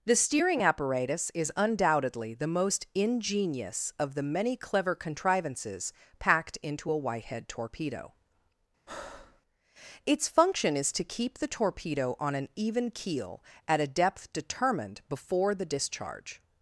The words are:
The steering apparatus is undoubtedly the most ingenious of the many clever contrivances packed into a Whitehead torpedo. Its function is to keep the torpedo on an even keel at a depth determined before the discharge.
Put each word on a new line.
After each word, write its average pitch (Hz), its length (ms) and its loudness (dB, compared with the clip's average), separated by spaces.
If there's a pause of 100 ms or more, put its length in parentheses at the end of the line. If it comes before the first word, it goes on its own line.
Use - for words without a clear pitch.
The 233 120 6
steering 302 480 4
apparatus 135 720 2
is 165 200 -2
undoubtedly 156 760 2
the 139 140 -4
most 180 480 0
ingenious 196 1040 -2
of 139 160 -2
the 143 80 -2
many 196 340 0
clever 185 380 0
contrivances 151 960 -2 (240)
packed 165 460 2
into 151 280 -4
a 156 80 0
Whitehead 117 520 -6
torpedo. 120 640 -8 (1900)
Its - 220 2
function 320 480 4
is 139 160 0
to - 140 -2
keep - 320 -4
the 302 100 -4
torpedo 147 720 -2
on 143 160 -2
an 135 200 -4
even 226 360 -2
keel 120 500 -6 (240)
at 156 140 4
a 147 80 2
depth 175 460 0
determined 151 760 -2
before 185 460 0
the 185 120 -4
discharge. - 760 -6 (200)